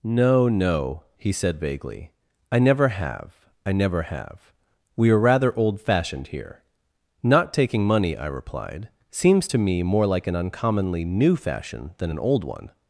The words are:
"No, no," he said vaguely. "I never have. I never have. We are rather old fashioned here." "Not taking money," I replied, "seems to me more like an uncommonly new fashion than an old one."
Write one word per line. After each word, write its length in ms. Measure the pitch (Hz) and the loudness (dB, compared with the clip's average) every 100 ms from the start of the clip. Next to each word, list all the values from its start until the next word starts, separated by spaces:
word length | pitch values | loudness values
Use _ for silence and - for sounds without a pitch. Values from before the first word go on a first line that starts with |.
"No, 460 | 113 117 123 131 123 | -2 2 4 4 4
no," 540 | 104 92 80 65 76 _ _ | 2 2 0 -2 -8 _ _
he 140 | 101 | -4
said 280 | 95 92 78 | -2 -2 -2
vaguely. 520 | 78 69 67 50 - _ _ _ _ | -6 -6 -10 -12 -16 _ _ _ _
"I 80 | 123 | 2
never 280 | 127 139 139 | 4 4 2
have. 600 | 95 76 50 50 _ _ _ | 0 -6 -6 -14 _ _ _
I 60 | 101 | -2
never 320 | 98 98 87 | 2 2 0
have. 480 | 82 76 - - _ _ _ _ _ | -4 -8 -10 -16 _ _ _ _ _
We 140 | - 113 | 2 4
are 80 | 107 | 6
rather 360 | 120 131 127 | 6 4 2
old 240 | - 110 101 | 2 0 0
fashioned 480 | - 95 82 67 67 | 0 0 -2 -10 -10
here." 360 | 69 - - _ _ _ _ _ _ | -10 -12 -18 _ _ _ _ _ _
"Not 320 | 120 147 175 | 2 4 2
taking 320 | - 127 110 | 0 0 0
money," 320 | 101 107 90 55 | 2 2 0 -2
I 80 | |
replied, 640 | 73 67 - 62 50 78 110 _ _ | -6 -8 -10 -10 -10 -12 -14 _ _
"seems 360 | - 180 196 - | 2 4 4 2
to 120 | 123 | 0
me 240 | 98 90 | 0 0
more 240 | 87 104 101 | 0 2 2
like 200 | 92 92 | 0 -2
an 100 | 87 | -4
uncommonly 680 | 90 - 117 104 95 87 | -4 -4 -2 -2 -2 -4
new 300 | 85 95 151 | -4 0 2
fashion 600 | 175 - 58 - 57 71 - | 0 -4 -8 -10 -14 -14 -8
than 140 | 85 | -8
an 100 | 78 | -4
old 260 | 117 135 | -2 -2
one." 260 | 73 50 50 _ | -4 -12 -16 _